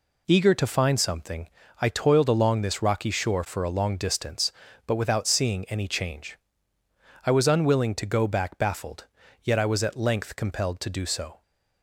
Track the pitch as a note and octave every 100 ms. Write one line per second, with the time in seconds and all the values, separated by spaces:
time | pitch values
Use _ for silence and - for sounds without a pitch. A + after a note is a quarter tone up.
0 | _ _ - F#3 G3 F#3 C3 - C3+ C3+
1 | - E2 - E2 E2 _ - _ A#2+ -
2 | D3 D3+ C3 A2+ A2 A2+ G2+ - G#2+ G2+
3 | A2+ - A#2 F#2+ E2+ - F2 F#2 G2+ F#2+
4 | G2 - D2 E2+ - - - - - A2+
5 | A2+ A2 - - B2+ F#2+ F#2+ G#2+ G2 -
6 | F2+ D2+ - - _ _ _ _ _ _
7 | _ - - C3 C3 D#3+ D3 C3+ A#2 G2+
8 | G#2 A#2 A2+ G2+ F#2 - G#2 F#2+ D#2+ D2+
9 | - _ - _ - A2 G#2+ G#2+ G#2+ C3
10 | A#2 A2 - - G#2+ - F#2+ F2+ - F#2
11 | F#2 - D#2 - _ _ _ _